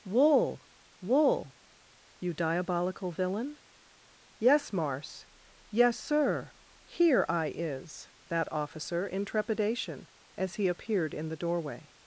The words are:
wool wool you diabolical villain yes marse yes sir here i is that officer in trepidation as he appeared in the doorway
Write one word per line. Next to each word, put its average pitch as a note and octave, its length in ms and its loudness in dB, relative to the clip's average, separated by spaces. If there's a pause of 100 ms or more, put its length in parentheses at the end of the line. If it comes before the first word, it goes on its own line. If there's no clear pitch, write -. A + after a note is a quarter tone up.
wool G#3+ 600 2 (340)
wool A3+ 560 2 (640)
you F3 140 -2
diabolical F3 760 -2
villain G3 480 -2 (800)
yes C#4 340 4
marse D3 520 -4 (440)
yes A#3+ 300 2
sir A3 540 0 (300)
here D#4+ 460 4
i D#3+ 260 0
is D#3 540 -6 (140)
that E3+ 280 -2
officer D#3 540 -4
in G3+ 180 -4
trepidation G#3 840 -2 (260)
as F#3 200 -4
he G3+ 120 2
appeared F3 460 0
in D#3+ 140 -4
the D#3 80 -6
doorway D#3 580 -4 (140)